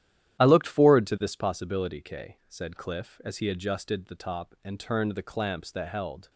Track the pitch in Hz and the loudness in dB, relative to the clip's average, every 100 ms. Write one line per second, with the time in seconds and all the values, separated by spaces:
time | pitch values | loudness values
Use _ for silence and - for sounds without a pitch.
0 | _ _ _ _ 131 160 - - 147 135 | _ _ _ _ 6 6 4 6 8 8
1 | 104 104 101 - 101 90 90 95 90 76 | 4 -4 -4 -4 -4 -4 -6 -4 -4 -6
2 | - 78 - _ _ - 85 85 - 87 | -12 -14 -14 _ _ -12 -12 -10 -8 -8
3 | - _ 110 - 104 92 98 98 - 101 | -10 _ -12 -4 -4 -4 -4 -6 -6 -8
4 | 92 90 - 87 87 _ 98 101 - 113 | -8 -12 -8 -8 -10 _ -12 -12 -4 -2
5 | 107 98 - - 101 87 - 95 90 104 | 0 -4 -8 -6 -4 -6 -10 -10 -8 -8
6 | 90 65 - | -8 -12 -18